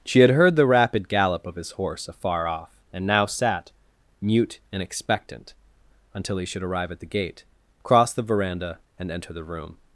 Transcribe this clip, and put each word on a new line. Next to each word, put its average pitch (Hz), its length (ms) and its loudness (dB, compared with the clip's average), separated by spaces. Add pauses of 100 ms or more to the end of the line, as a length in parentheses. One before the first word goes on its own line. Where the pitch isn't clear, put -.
She - 160 6
had 123 100 10
heard 170 240 4
the 151 100 6
rapid 120 440 2
gallop 95 360 0
of 87 100 -12
his - 160 -12
horse 82 360 -8
afar 85 400 -4
off, 82 220 -8 (220)
and 92 140 -8
now 104 220 2
sat; 104 440 -4 (480)
mute 110 400 0 (120)
and 95 100 -8
expectant, - 720 -8 (600)
until 98 240 -6
he 92 80 -6
should 92 180 -10
arrive 90 280 -6
at 85 80 -14
the - 60 -18
gate, 95 400 -8 (380)
cross 120 300 4
the 123 100 -4
veranda 92 560 -4 (180)
and 90 140 -8
enter 85 220 -10
the 82 100 -10
room. 82 340 -12 (180)